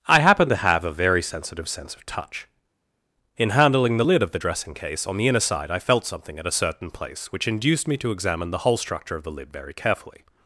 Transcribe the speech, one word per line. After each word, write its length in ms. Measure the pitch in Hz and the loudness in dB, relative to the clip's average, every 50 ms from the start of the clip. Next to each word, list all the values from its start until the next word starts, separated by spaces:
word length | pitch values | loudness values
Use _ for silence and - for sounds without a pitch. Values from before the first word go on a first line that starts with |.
| _ | _
I 120 | - 160 151 | 6 6 8
happen 300 | 151 185 202 - 175 135 | 8 8 8 6 6 4
to 60 | 117 | 4
have 280 | - - 92 85 82 82 | 2 4 4 4 4 2
a 80 | 82 | -4
very 300 | 76 80 90 92 92 90 | -2 2 2 4 4 4
sensitive 480 | 82 - - 80 80 - 80 82 82 - | 0 -2 -8 -10 -10 -10 -10 -8 -8 -8
sense 240 | - - - - - | -8 -10 -10 -14 -16
of 120 | - - | -16 -14
touch. 400 | - - - - _ - - - _ _ _ _ _ _ _ _ _ _ _ _ _ _ _ _ _ _ | -10 -10 -10 -10 _ -14 -16 -16 _ _ _ _ _ _ _ _ _ _ _ _ _ _ _ _ _ _
In 140 | - 117 107 | 0 0 2
handling 460 | 104 135 151 143 131 131 127 117 117 | 6 6 6 6 6 4 4 4 4
the 80 | 113 | 2
lid 200 | 117 160 185 123 | 4 4 4 2
of 100 | 107 90 | 2 0
the 60 | - | -2
dressing 380 | 90 - 87 80 - - - 73 | -4 -2 -2 -4 -4 -8 -10 -12
case, 320 | - - 78 - - - | -10 -8 -8 -6 -6 -6
on 100 | 95 95 | -4 -2
the 120 | 101 113 131 | 0 2 2
inner 120 | 127 113 | 2 2
side 300 | - - 101 73 73 78 | 0 0 -2 -4 -2 -4
I 80 | 87 92 | -6 -4
felt 260 | - - 127 117 - | 0 0 -2 0 -2
something 340 | - 92 82 - - 78 78 | -6 -10 -10 -12 -12 -12 -8
at 100 | 80 85 | -6 -4
a 40 | |
certain 380 | - - 98 82 82 _ 90 82 | -2 -2 -2 -2 -4 _ -12 -12
place 420 | - - - 64 67 - - - | -10 -10 -12 -10 -10 -14 -12 -10
which 140 | - 92 - | -8 -6 -4
induced 400 | 117 110 107 113 151 165 151 - | -4 -4 0 0 0 0 0 -2
me 100 | 151 143 135 | -4 -4 -4
to 120 | - 120 | -2 -4
examine 400 | 104 90 95 95 85 82 87 85 | -4 -2 -2 -2 -2 -2 -4 -4
the 80 | 90 87 | -6 0
whole 180 | - 127 120 | 0 0 0
structure 400 | 110 - - 87 78 - - 87 | 0 -2 -6 -8 -8 -8 -8 -10
of 80 | 80 76 | -8 -8
the 80 | 80 | -10
lid 200 | 76 71 65 71 | -10 -10 -12 -12
very 200 | 71 71 69 71 | -14 -14 -12 -12
carefully. 520 | - - - 117 98 - - - - - _ _ _ _ _ | -14 -4 0 0 0 0 -4 -20 -20 -20 _ _ _ _ _